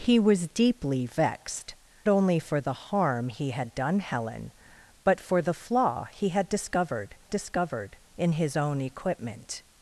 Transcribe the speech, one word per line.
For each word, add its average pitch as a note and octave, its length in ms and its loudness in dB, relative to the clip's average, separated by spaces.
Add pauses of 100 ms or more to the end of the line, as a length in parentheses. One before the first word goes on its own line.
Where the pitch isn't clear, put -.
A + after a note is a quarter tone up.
He A#3+ 160 6
was G3+ 300 4
deeply C#3 580 0
vexed, - 680 -2 (300)
only G3 340 4
for D3 200 -2
the - 320 -6
harm B2+ 380 0
he C#3 220 -4
had A#2 220 -6
done D3+ 260 0
Helen, A2+ 520 -6 (540)
but F#3+ 120 4
for F3+ 220 0
the E3 140 0
flaw A3+ 580 0
he - 160 -2
had F3+ 220 0
discovered D#3+ 680 -2 (140)
discovered D#3+ 680 -4 (220)
in E3+ 140 2
his D#3 220 0
own D3 280 0
equipment. - 800 -6 (180)